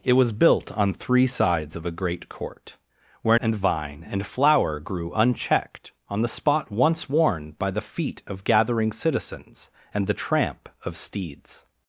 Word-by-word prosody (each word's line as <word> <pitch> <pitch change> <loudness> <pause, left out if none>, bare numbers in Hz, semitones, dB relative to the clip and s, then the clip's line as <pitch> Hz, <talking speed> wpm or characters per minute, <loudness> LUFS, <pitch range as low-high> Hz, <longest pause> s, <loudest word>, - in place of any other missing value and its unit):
It 125 - +4
was 125 -2 +5
built 115 +10 +4
on 100 -3 +1
three 125 +5 +3
sides 85 -11 0
of 85 0 -8
a 85 - -2
great 85 +1 -4
court, - - -10 0.4
where 115 +1 +5
and 110 -1 0
vine 80 -6 -2
and 100 0 -4
flower 135 - +3
grew 85 0 -5
unchecked, 115 +2 0 0.2
on 100 +2 -1
the 120 - +2
spot 145 +5 +1
once 155 +9 +1
worn 110 - +1
by - - -3
the - - -2
feet - - -5
of 95 -1 -8
gathering 110 0 +3
citizens 130 +8 -3 0.2
and 100 -2 -1
the - - +2
tramp - - -1 0.2
of - - -5
steeds. 85 -8 -5
105 Hz, 165 wpm, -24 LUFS, 85-125 Hz, 0.4 s, was